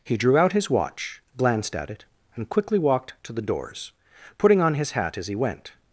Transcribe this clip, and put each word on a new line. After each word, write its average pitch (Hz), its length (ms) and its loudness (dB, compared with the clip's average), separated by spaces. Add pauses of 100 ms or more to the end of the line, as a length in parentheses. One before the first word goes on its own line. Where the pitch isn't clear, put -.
He 117 140 0
drew 123 200 4
out 180 160 4
his 202 160 -2
watch, 95 520 -4 (160)
glanced 117 380 0
at 78 140 -6
it, 107 160 -14 (300)
and 113 140 -8
quickly 208 300 0
walked 135 440 0
to - 100 -14
the 113 80 -4
doors, 87 500 -6 (460)
putting 202 240 6
on 160 140 4
his 143 160 -2
hat 87 260 -2
as 90 100 -8
he 101 80 -4
went. 110 380 -4 (200)